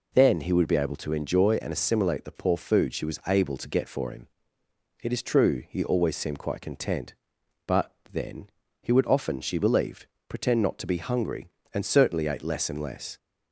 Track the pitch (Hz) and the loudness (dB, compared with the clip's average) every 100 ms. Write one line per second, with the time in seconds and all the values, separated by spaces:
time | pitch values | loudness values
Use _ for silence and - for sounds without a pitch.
0 | _ - 131 87 80 87 80 80 69 71 | _ 6 6 4 2 2 4 2 0 -4
1 | 78 76 76 90 101 110 65 80 - 113 | -4 -4 0 2 4 2 -2 -4 -2 0
2 | 92 76 - - - 87 - 104 71 - | 0 -2 -8 -4 -2 -2 2 2 2 -2
3 | 78 76 - 98 76 67 71 87 - - | -6 -6 0 0 0 -4 -4 -4 -4 -6
4 | 62 57 - _ _ _ _ _ _ _ | -6 -8 -18 _ _ _ _ _ _ _
5 | 117 123 - 143 107 65 - 92 - 90 | -6 -4 0 4 4 2 -4 -4 0 2
6 | 85 - 78 73 - - - 69 - 82 | 2 0 -6 -6 -6 -6 -8 -8 -4 -4
7 | 60 _ _ _ _ _ - 92 - _ | -6 _ _ _ _ _ 0 0 0 _
8 | - 90 57 - 104 _ _ _ - 123 | -8 -6 -6 -10 -16 _ _ _ 2 2
9 | - 139 - 67 - 85 104 113 57 - | 4 0 2 -6 -4 0 2 2 0 -8
10 | - _ _ - 123 117 98 - 85 90 | -20 _ _ -4 0 2 0 -2 -4 -4
11 | - 123 85 57 - _ _ 101 95 143 | -2 -2 -2 -6 -10 _ _ -6 2 4
12 | 131 85 76 71 80 76 - 73 73 60 | 4 2 -2 -4 -4 -4 -4 -6 -8 -8
13 | - - _ _ _ | -14 -16 _ _ _